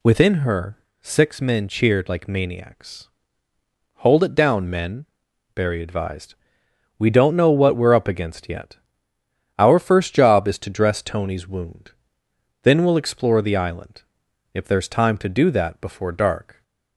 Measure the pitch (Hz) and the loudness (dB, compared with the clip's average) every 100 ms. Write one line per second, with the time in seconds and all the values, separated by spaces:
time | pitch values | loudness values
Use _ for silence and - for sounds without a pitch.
0 | 117 113 185 180 131 95 95 - _ _ | 2 4 2 2 -2 -4 -6 -14 _ _
1 | - - 151 - 131 113 101 - 117 98 | -6 0 0 -2 -4 -4 -4 -2 0 0
2 | 90 90 - 98 90 87 87 _ - - | -2 -8 -6 -6 -6 -10 -16 _ -20 -20
3 | - _ _ _ _ _ _ _ _ _ | -20 _ _ _ _ _ _ _ _ _
4 | 117 151 180 143 151 107 90 87 85 113 | 2 4 2 0 0 0 -4 -6 -8 -10
5 | 151 _ _ _ _ - 90 85 85 85 | -16 _ _ _ _ -6 -4 -6 -8 -8
6 | 78 76 - _ _ _ _ _ _ _ | -8 -12 -20 _ _ _ _ _ _ _
7 | 110 120 143 175 170 143 139 117 120 117 | 2 4 4 2 2 4 2 2 2 2
8 | - 90 82 - - 80 - - _ _ | 0 -6 -8 -10 -12 -12 -12 -20 _ _
9 | _ _ _ _ _ - 107 170 - 185 | _ _ _ _ _ 2 4 4 2 0
10 | 180 - 123 101 101 98 - 98 107 104 | 2 4 6 4 2 -6 -10 0 0 0
11 | - 110 98 95 87 95 85 - - _ | -8 -6 -6 -8 -8 -10 -10 -16 -20 _
12 | _ _ _ _ _ _ 123 147 175 165 | _ _ _ _ _ _ 2 4 2 0
13 | - - 123 113 104 98 87 87 - - | -4 -4 0 0 0 -2 -2 -6 -16 -20
14 | _ _ _ _ _ 98 - 98 - - | _ _ _ _ _ -12 -2 -2 -2 -2
15 | 113 107 101 95 175 120 82 - 92 - | 0 0 -4 0 0 0 -4 -8 -16 -10
16 | 92 87 101 82 - _ _ _ _ | -10 -2 -2 -2 -10 _ _ _ _